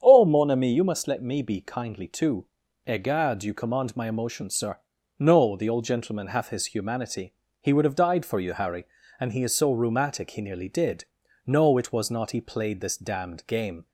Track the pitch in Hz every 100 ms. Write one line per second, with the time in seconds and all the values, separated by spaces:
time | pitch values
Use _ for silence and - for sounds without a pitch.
0 | 247 262 190 151 147 131 127 127 185 156
1 | - - 123 143 107 98 - - 120 98
2 | 90 - 160 90 - _ _ _ - 110
3 | 113 151 151 107 104 104 117 127 127 120
4 | 113 110 120 - 101 - 104 - _ _
5 | _ _ 143 170 117 98 107 120 117 120
6 | - 104 95 120 - 101 - 110 101 123
7 | 117 - 92 _ _ _ - 143 151 139
8 | 175 180 - 104 90 87 95 87 - _
9 | - - 127 113 123 - 147 117 117 120
10 | 143 - - - 101 90 95 - 151 85
11 | - _ _ _ - 143 156 127 - 117
12 | 104 117 110 117 - 113 107 98 95 -
13 | 98 95 90 82 - 113 107 85 -